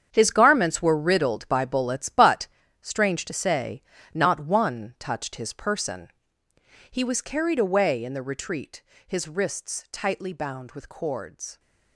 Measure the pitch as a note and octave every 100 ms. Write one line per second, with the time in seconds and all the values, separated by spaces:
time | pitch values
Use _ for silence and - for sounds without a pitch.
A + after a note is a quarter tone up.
0 | _ - A3 - B3 D4 E3+ - E3+ D#3
1 | D#3 F#3+ C#3 G#2 - C3 C3 C3+ B2 C3
2 | - - G3+ - - _ _ _ - -
3 | G#3 E3+ - - F#3+ D3+ A2+ A2 _ -
4 | - D#3+ F3 D#3 D3 G#3 G3 A#2+ G#2+ -
5 | - A#2 - - A2+ - - G#3 - F2+
6 | E2+ _ _ _ _ _ _ - - -
7 | B3 E3+ - C#4+ E4 C#4+ F#3+ G3 F#3 B2+
8 | B2 C3+ B2+ C3+ - D#3+ - - _ _
9 | _ F#3 D#3+ D#3+ G3 - - - - -
10 | G3+ F#3+ F#3+ E3 D3 C3 B2+ C#3+ - -
11 | D#3+ B2+ E2 D#2 - - _ _ _